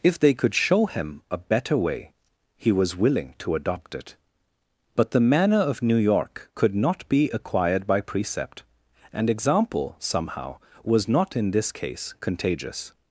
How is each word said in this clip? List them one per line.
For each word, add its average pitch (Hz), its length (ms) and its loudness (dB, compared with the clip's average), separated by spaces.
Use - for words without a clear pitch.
If 175 140 4
they 147 160 6
could 120 220 0
show 208 320 2
him 76 420 -8
a 90 80 -2
better 120 400 -2
way, 78 340 -2
he - 140 2
was 92 240 2
willing 92 440 0
to 82 160 -2
adopt 87 380 -6
it; - 220 -14
but 117 160 2
the 127 80 2
manner 165 400 4
of 143 220 -2
New 117 160 2
York 104 580 0
could 101 180 2
not 123 340 -2
be 143 220 2
acquired 95 560 -2
by 101 160 2
precept, - 640 -6
and 113 160 -2
example, 117 720 0
somehow, 69 580 -6
was 113 240 2
not 151 280 0
in 104 160 0
this 107 200 0
case - 480 -10
contagious. 87 760 -6